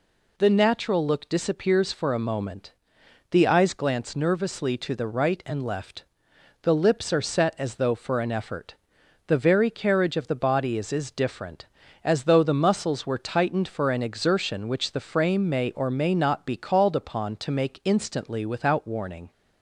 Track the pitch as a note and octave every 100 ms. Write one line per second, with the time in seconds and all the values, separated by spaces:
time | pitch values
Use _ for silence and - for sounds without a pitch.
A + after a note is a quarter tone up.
0 | _ _ _ _ G3+ G3+ G#3+ A#3 - F#3
1 | D3+ D3 - E3+ - F#3+ F#3+ F#3 F#3+ -
2 | D3+ A#2+ A2+ A2 G2 F#2+ - _ _ _
3 | _ _ _ F3+ C#3+ E3+ F#3 - C#3+ B2
4 | - C#3+ D#3+ F3+ F#3+ - C#3 B2 - B2
5 | A2+ A#2 D3+ F#3 - D3 A#2+ F#2+ - -
6 | _ _ _ _ _ _ - D#3 F#3+ A#3
7 | - D#3 - - E3 - C3+ - B2 A#2
8 | - B2+ A#2 A2 - F2+ - - _ _
9 | _ _ - D3 D3+ F#3+ A3+ - G#3 F#3+
10 | F3+ D#3+ C3 C3+ C3 C3+ C3 A2+ G2+ D3
11 | C#3 - C3 - F#2 D#2 - _ - _
12 | - D#3+ C#3+ E3 D#3 C#3+ E3+ G3 E3+ C#3
13 | - C3 - E3+ F3+ F#3 F3+ - C#3 B2
14 | A#2 - E3 F#3 - G2+ A2 C3 - C#3
15 | - E3 E3 G3 F#3+ C3 B2 - C3+ C3
16 | D#3+ F#3 D3 C#3+ - A#2+ - F#3+ G3+ D3+
17 | - A2+ G#2+ G#2+ - C#3 C3+ - F#3+ G#3
18 | - C3+ - A2+ G#2+ A#2+ C#3+ D3+ A#2 A2+
19 | F#2+ E2+ E2+ _ _ _